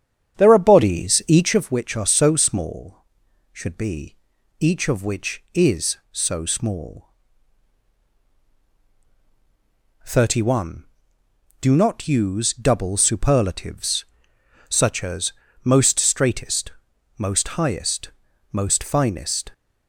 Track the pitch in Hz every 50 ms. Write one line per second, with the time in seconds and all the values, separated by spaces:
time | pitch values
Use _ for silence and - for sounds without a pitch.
0 | _ _ _ _ _ _ _ - 196 214 226 214 170 214 208 170 113 101 87 -
1 | - 92 - - - - 160 170 180 - - 208 151 - 131 120 - - - 117
2 | 101 - - - 147 151 160 147 - - - 98 80 80 - 57 64 85 - _
3 | _ _ _ _ _ _ _ _ _ _ _ - - 98 85 - 110 107 85 73
4 | 71 - _ _ _ _ _ _ _ _ _ _ 156 160 185 - - - 131 95
5 | 95 104 101 95 - - - - _ _ _ 175 180 147 95 82 - - - _
6 | _ _ - - - - 92 85 82 85 - - - 110 98 85 73 58 - -
7 | _ _ _ _ _ _ _ _ _ _ _ _ _ _ _ _ _ _ _ _
8 | _ _ _ _ _ _ _ _ _ _ _ _ _ _ _ _ _ _ _ _
9 | _ _ _ _ _ _ _ _ _ _ _ _ _ _ _ _ _ _ _ _
10 | - - - 131 117 110 - 120 104 113 131 117 90 82 80 76 - _ _ _
11 | _ _ _ _ _ _ _ _ _ _ _ _ - 131 131 156 208 233 - -
12 | - - 147 120 104 95 92 107 117 - - - 113 135 117 - 98 90 98 98
13 | - - 113 104 - 139 143 127 104 92 - - - 85 82 - - - - -
14 | - _ _ _ _ _ _ _ _ _ _ _ _ _ - - - 110 - -
15 | - 90 87 87 - - - _ _ _ _ - _ 123 127 139 131 - - -
16 | - - - - 143 127 - - - - - - - - - - _ _ _ _
17 | _ _ _ - 107 95 98 - - - - - 165 139 95 - - - - -
18 | - - _ _ _ _ _ _ _ _ - 104 101 98 - - - - - 143
19 | 139 120 90 80 78 - - - - - - _ _ _ _ _ _